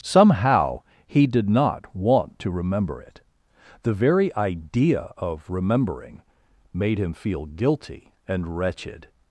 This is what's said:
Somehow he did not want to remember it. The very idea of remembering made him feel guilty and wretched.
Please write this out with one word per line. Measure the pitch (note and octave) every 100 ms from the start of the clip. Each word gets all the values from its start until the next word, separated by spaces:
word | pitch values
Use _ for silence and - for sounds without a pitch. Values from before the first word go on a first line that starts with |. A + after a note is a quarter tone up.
Somehow | - F#3 G#3 A2 B2+ A#2+ C#2+ B1 _ _ _
he | D3 C#3
did | A#2+ G2+
not | A2 C#3 - -
want | F#2+ G2+ B2+ D#2 _
to | G2+
remember | F2+ F2+ G2 F2+ B1+
it. | - - _ _ _ _ - -
The | A#2
very | G2 B2+ F#3 G3
idea | - G2+ F2 D#2+ A#2+ D#3 C3 - -
of | F2+ D#2+ -
remembering | F#2 F#2 B2 A2 C2 A#1+ - _ _ _ _ _
made | F2 G#2+ G#2+
him | F2+
feel | E2 A2 E2
guilty | D2+ D#2 B2+ D3+ - G2+ _ _ -
and | F#2+ E2 E2
wretched. | F#2 - - D2+ - _ _